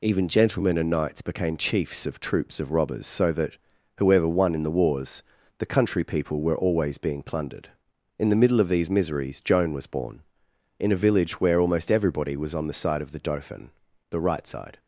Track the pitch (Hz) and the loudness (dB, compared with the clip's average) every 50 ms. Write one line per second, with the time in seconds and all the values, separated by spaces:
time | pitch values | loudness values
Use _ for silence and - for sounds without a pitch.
0 | - 107 101 95 92 85 - 110 113 110 - - 98 92 85 82 82 82 82 80 | 0 0 0 0 0 2 4 4 4 4 2 0 0 0 0 0 0 0 0 0
1 | 78 73 - - - 87 85 - 90 82 80 78 - - - 101 82 - - - | -2 -4 -6 -8 -10 -8 -6 -4 -4 -4 -2 -2 -4 -2 0 -2 -2 -2 -4 -4
2 | - 73 69 - - - - 85 - - - - 76 67 78 82 78 - 67 55 | -4 -4 -6 -6 -6 -2 -2 -2 0 -2 -4 -4 -4 0 0 0 0 0 -2 -4
3 | 50 - - - 95 85 78 78 78 71 - _ _ _ _ _ _ _ _ - | -2 -2 2 2 2 2 2 0 -4 -4 -6 _ _ _ _ _ _ _ _ 2
4 | 101 95 95 92 82 80 85 90 95 87 82 80 78 78 82 90 90 80 71 67 | 4 6 6 6 4 2 2 2 2 2 0 -2 -2 0 2 2 2 2 2 -2
5 | 67 - - - _ _ _ _ _ _ _ _ - - - 139 120 - - 87 | -4 -6 -8 -8 _ _ _ _ _ _ _ _ -8 0 0 0 0 2 0 -4
6 | 82 - - 78 71 - 76 76 76 82 - - 95 92 85 82 78 73 71 - | -4 -2 -2 -4 -2 -2 -4 -2 -2 -2 -2 0 0 0 2 0 -2 -2 -4 -4
7 | - 80 71 71 - - - 80 76 67 - - - - _ _ _ _ _ _ | -4 -6 -6 -6 -8 -6 -6 -6 -6 -6 -10 -14 -18 -20 _ _ _ _ _ _
8 | _ _ _ - - 107 104 107 120 123 123 113 98 85 90 87 85 80 95 101 | _ _ _ 0 2 2 6 6 6 6 6 4 2 2 2 0 0 2 0 0
9 | 90 80 76 73 67 67 69 - _ - 98 90 87 82 73 69 - - - 67 | 0 0 -2 -4 -4 -6 -8 -10 _ 2 2 2 2 0 -2 -6 -8 -6 -6 -6
10 | 62 57 53 - _ _ _ _ _ _ _ _ _ _ _ _ - 104 101 87 | -6 -6 -12 -18 _ _ _ _ _ _ _ _ _ _ _ _ 0 0 2 4
11 | 101 107 104 95 87 85 - - 92 87 85 87 87 87 87 82 78 - 110 110 | 4 4 4 4 2 0 -2 0 2 2 4 4 2 2 0 -2 0 0 0 2
12 | 101 92 73 78 73 69 71 71 76 76 80 80 78 76 73 - - 85 76 76 | 2 0 0 0 -4 -4 -4 -4 -6 -4 -4 -4 -4 -4 -4 -2 -2 -2 -2 -2
13 | 73 69 78 80 - 85 76 71 71 - 55 50 52 60 _ _ _ _ _ _ | -6 -8 -10 -6 -4 -4 -4 -4 -6 -12 -14 -14 -16 -20 _ _ _ _ _ _
14 | _ _ - 82 82 90 80 - - - - 57 50 - - _ _ | _ _ -6 -2 0 0 -2 -2 -4 -8 -8 -8 -12 -14 -18 _ _